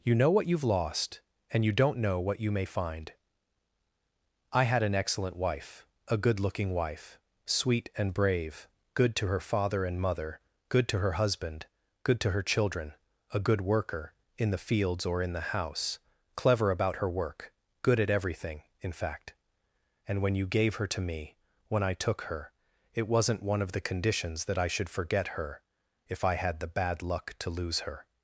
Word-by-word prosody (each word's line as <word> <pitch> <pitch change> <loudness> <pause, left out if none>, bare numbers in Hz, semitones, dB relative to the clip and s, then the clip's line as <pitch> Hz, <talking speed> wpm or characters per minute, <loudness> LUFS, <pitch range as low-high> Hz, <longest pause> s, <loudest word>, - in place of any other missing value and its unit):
You 120 -1 +5
know 130 +7 +7
what 205 -1 +5
you've 175 -4 +2
lost, 95 -9 +1 0.3
and 115 - +3
you 110 - +4
don't 135 +4 +4
know 100 -5 +1
what 100 +4 -1
you 110 -2 -1
may 100 -2 0
find. 80 -6 -5 1.4
I 130 - +6
had 125 -1 +4
an 105 -2 +2
excellent 95 -2 0
wife, 90 -5 -4 0.2
a 115 - +2
good 110 0 +3
looking 100 -1 -1
wife, 85 -4 -5 0.2
sweet 120 -2 +2
and 100 -3 0
brave, 90 -6 0 0.2
good 125 -3 +4
to 105 - +1
her 95 0 0
father 100 -1 0
and 90 0 -3
mother, 80 -4 -2 0.3
good 125 -1 +4
to 105 - +2
her 95 -2 +1
husband, 90 -7 -1 0.4
good 120 -5 +3
to 105 - +2
her 100 0 +1
children, 90 -7 0 0.4
a 105 - +1
good 105 +2 +3
worker, 105 +3 -1 0.2
in 110 -3 +1
the 95 - -3
fields 95 -5 +1
or 90 0 0
in 90 -1 -3
the 85 - -3
house, - - -2 0.3
clever 115 -6 +5
about 95 0 0
her 100 - 0
work, 90 +2 -5 0.3
good 125 -3 +5
at 105 - +3
everything, 85 -6 -1 0.2
in - - -6
fact; - - -7 0.7
and 100 0 -1
when 100 0 +2
you 95 -1 0
gave 110 +1 +3
her 105 -3 -2
to 95 - -1
me, 80 -4 -6 0.3
when 105 -2 +1
I 95 - +1
took 90 - -1
her, - - -8 0.4
it 115 -1 0
wasn't 115 -2 +3
one 100 0 +1
of 95 -1 -4
the 100 - -2
conditions 90 -4 -1
that 100 -2 -2
I 90 -1 +2
should - - -1
forget - - -1
her - - -6 0.5
if - - -7
I 90 -2 +4
had 90 -3 -2
the - - -4
bad 90 0 -2
luck 85 -1 -5
to - - -4
lose 85 -1 -1
her." - - -9
100 Hz, 190 wpm, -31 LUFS, 90-110 Hz, 1.4 s, know